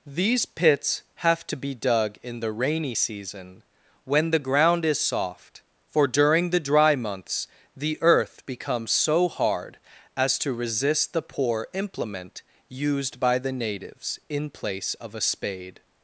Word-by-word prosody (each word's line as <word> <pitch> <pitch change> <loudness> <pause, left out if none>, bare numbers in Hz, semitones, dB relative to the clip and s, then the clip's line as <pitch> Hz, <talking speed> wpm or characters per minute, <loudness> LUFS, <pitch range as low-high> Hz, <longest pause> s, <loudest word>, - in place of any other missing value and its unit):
These 190 - +1
pits 160 -4 +2
have 165 -1 +1
to - - -4
be 140 +1 -6
dug 115 -4 +1
in 120 -1 -8
the 110 -1 -2
rainy 135 +3 -1
season, 100 -4 -4 0.4
when 150 +4 +2
the 160 - +4
ground 155 +5 +3
is 155 -3 +2
soft; 90 0 -3 0.3
for 145 -2 +3
during 150 +6 +4
the 180 - +3
dry 150 0 +5
months 100 -8 -4 0.3
the 155 +3 -3
earth 170 +1 +3
becomes 120 -3 -3
so 165 +3 +4
hard - - -2 0.4
as 130 0 +2
to 140 - -1
resist 130 +6 +1
the 165 - -1
poor 115 -7 -2
implement 110 - -6 0.3
used 140 0 -2
by 125 0 +3
the 135 +1 -4
natives 110 -6 -5
in 150 0 -3
place 95 -8 -4
of - - -13
a - - -7
spade. 95 -2 -2
135 Hz, 150 wpm, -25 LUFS, 115-155 Hz, 0.4 s, dry